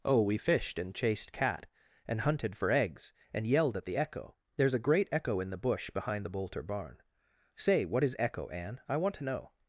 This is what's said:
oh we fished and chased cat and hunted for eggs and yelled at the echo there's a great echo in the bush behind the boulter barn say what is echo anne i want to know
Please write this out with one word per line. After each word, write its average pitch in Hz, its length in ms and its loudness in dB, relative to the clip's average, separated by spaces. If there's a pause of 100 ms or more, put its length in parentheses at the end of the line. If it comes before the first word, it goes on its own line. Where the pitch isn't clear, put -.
oh 131 200 4
we 104 140 2
fished - 440 0
and 92 160 -6
chased - 380 0
cat 104 340 -2 (400)
and 110 140 -2
hunted 143 360 0
for 95 140 2
eggs 110 420 0 (200)
and 110 120 -2
yelled 127 320 2
at 90 100 -4
the 92 120 -2
echo - 380 -4 (200)
there's 135 180 4
a 120 60 2
great 156 320 2
echo 123 280 0
in 95 100 -2
the 95 80 -6
bush 107 320 -2
behind 101 360 -4
the 98 60 -6
boulter 92 340 -4
barn 92 340 -6 (580)
say 180 300 2
what 107 180 2
is 127 160 2
echo - 300 -2
anne 87 400 -8
i 135 80 0
want 190 180 0
to - 80 -10
know 131 280 -4 (180)